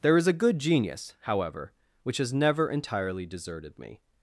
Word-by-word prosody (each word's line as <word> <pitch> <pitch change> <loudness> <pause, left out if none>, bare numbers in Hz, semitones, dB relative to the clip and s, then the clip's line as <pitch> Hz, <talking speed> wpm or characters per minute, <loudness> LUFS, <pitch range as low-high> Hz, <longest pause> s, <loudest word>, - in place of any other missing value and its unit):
There 155 +2 +7
is 170 - +4
a 185 - +6
good 230 +3 +3
genius, 150 -7 0
however, - - -4 0.3
which 125 +1 -2
has 135 -3 -1
never 150 +3 +3
entirely 95 -11 -3
deserted 85 -4 -11
me. - - -17
140 Hz, 170 wpm, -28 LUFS, 95-160 Hz, 0.3 s, There